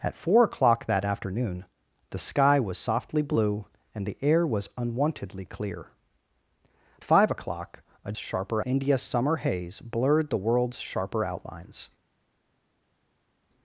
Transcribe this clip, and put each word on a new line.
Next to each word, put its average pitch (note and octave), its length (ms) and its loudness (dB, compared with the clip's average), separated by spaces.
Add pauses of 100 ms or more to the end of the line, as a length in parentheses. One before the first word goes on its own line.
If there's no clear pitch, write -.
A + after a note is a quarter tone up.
At - 120 -2
four A3 280 4
o'clock A#2+ 420 4
that G2 200 2
afternoon G2+ 600 -2 (440)
the - 80 -6
sky C#3+ 420 4
was G2+ 180 -2
softly B2 440 0
blue G#2+ 440 0 (280)
and G2+ 120 -4
the G2+ 160 -6
air D#3+ 260 4
was G#2+ 300 -2
unwontedly A#2 720 -2
clear. F#2 440 -6 (1080)
Five F#3 300 4
o'clock F2 520 -6 (220)
a G#2+ 120 -6
sharper G#2+ 480 -2
India C3+ 320 2
summer C3+ 400 0
haze F#2 420 -4
blurred C3+ 500 0
the G2+ 140 0
world's B2 360 0
sharper G#2 440 -4
outlines. F2 680 -8 (1800)